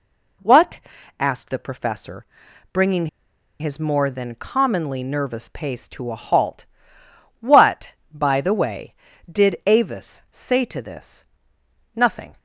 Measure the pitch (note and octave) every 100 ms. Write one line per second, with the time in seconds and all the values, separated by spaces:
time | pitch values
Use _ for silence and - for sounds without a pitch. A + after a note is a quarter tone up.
0 | _ _ _ _ F#3+ C4+ F4+ - - -
1 | - _ C#3 B2+ - C3 - B2+ A#2+ G#2+
2 | - F#2 - _ - - _ F#3 F#3+ F3+
3 | D#3+ _ _ _ _ _ D3+ C#3 D#3 D3
4 | C#3 C3 A#2+ A#2 - C4 C4 F#3+ D#3 C3
5 | B2+ D3 C#3 A2+ - - D3 B2 - -
6 | A#2+ A2 - E3 G2+ - - _ _ -
7 | - - _ _ A3+ C#4+ C#3 - - _
8 | _ D3 C#3+ C#3 D3+ G#3+ C3 G2+ - _
9 | _ - - F#3 G3+ F3+ - A3+ F3+ G#2
10 | - - _ - - B3+ A#3+ D3+ A2+ E2
11 | - - _ _ _ _ _ _ _ -
12 | A#3+ - - -